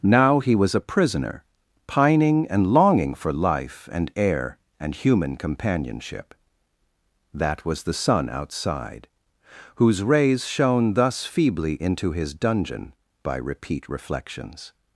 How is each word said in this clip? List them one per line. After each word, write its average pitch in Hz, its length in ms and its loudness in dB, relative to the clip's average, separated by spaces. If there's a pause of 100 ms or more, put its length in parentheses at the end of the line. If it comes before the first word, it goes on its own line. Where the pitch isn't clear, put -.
Now 131 360 6
he 127 160 2
was 98 180 4
a 110 80 2
prisoner, 107 600 -2 (420)
pining 156 640 4
and 98 180 2
longing 120 460 4
for - 180 -4
life 73 600 -2
and 85 240 -2
air 76 420 0 (220)
and 76 160 -6
human 85 420 0
companionship; 73 960 -6 (1000)
that 76 320 -4
was 80 180 -4
the 82 100 -2
sun 80 360 0
outside, 67 800 -8 (680)
whose 113 280 4
rays 135 420 2
shone 123 500 0
thus 123 300 0
feebly 82 560 -2
into 90 300 -2
his 76 220 -4
dungeon 76 600 -4 (300)
by 67 140 -4
repeat 67 500 -6
reflections. - 880 -10 (220)